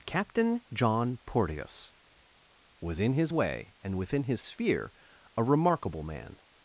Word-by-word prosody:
Captain 230 +6 +1
John 120 +1 +2
Porteous 80 - -2 0.9
was 85 +1 -4
in 115 +6 +3
his 160 +3 +2
way 160 -3 -1
and 95 -1 -4
within 115 +10 -1
his 120 -7 0
sphere - - 0 0.4
a 115 - +4
remarkable 145 - +3
man. 75 -3 -10
120 Hz, 125 wpm, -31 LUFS, -, 0.9 s, a